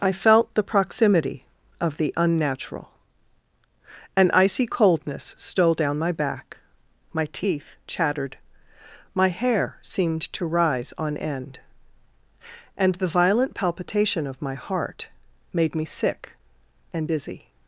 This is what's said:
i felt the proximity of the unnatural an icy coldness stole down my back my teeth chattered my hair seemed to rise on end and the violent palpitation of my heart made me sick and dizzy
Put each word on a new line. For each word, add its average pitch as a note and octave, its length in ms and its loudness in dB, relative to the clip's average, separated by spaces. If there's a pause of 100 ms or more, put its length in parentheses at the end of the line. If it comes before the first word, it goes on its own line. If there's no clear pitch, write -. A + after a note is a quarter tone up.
i G3 80 2
felt A3 440 4
the G#3+ 80 2
proximity F#3+ 800 2 (340)
of D#3 180 -2
the D#3 200 0
unnatural D#3+ 720 -2 (1300)
an F#3 140 6
icy G3 340 4
coldness E3 720 0
stole E3+ 380 2
down D3 240 -2
my E3+ 120 -2
back C#3 460 -6 (560)
my D#3 180 -2
teeth - 440 -4 (100)
chattered C#3+ 520 -4 (760)
my F#3 140 4
hair F#3 540 0
seemed D#3+ 400 -2 (120)
to - 120 -6
rise D#3 520 0
on D3+ 200 -4
end C3+ 420 -6 (1160)
and F#3+ 200 2
the F#3 100 -2
violent F3+ 480 2
palpitation F#3 720 -2
of C3+ 160 -8
my C3+ 140 -4
heart - 540 -6 (440)
made E3 220 0
me D#3 100 -2
sick - 460 -4 (640)
and D#3+ 140 -4
dizzy D3+ 460 -6 (160)